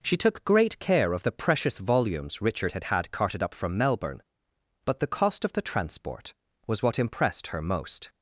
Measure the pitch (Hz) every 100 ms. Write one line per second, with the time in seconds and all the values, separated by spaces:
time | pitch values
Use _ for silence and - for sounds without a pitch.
0 | - 175 226 - - 208 226 - - 180
1 | 90 90 120 - - 156 143 - 95 123
2 | 113 80 71 - 107 - 92 92 - 92
3 | - - 98 87 90 - 90 95 135 117
4 | 76 64 _ _ _ _ _ _ - 131
5 | 147 - 202 - 202 - - - 82 -
6 | - 64 - _ _ _ - 110 120 113
7 | 117 - 131 - - 82 80 90 64 -
8 | - _